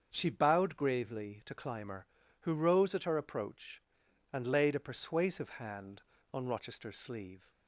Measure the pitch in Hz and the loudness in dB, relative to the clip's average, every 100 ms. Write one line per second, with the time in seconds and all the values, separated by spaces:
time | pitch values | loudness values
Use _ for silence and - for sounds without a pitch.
0 | _ - 170 185 147 165 185 143 139 127 | _ -2 -2 4 6 6 4 0 0 2
1 | 107 110 104 101 - - 139 113 104 95 | -2 -6 -8 -10 -14 -8 -6 -6 -6 -8
2 | - _ _ _ - 156 165 185 190 185 | -12 _ _ _ -2 2 6 6 6 2
3 | 175 156 - 127 104 - - - _ _ | 0 -2 0 -4 -4 -6 -16 -18 _ _
4 | _ _ _ 139 123 143 147 139 - 123 | _ _ _ -4 2 4 4 2 -6 -10
5 | - 160 185 - 127 - 110 101 98 101 | -2 0 0 -2 -8 -8 -8 -8 -10 -16
6 | _ _ _ 139 127 113 - - 110 98 | _ _ _ -6 -2 -2 -4 -10 -10 -10
7 | - 117 95 92 _ _ | -10 -8 -10 -14 _ _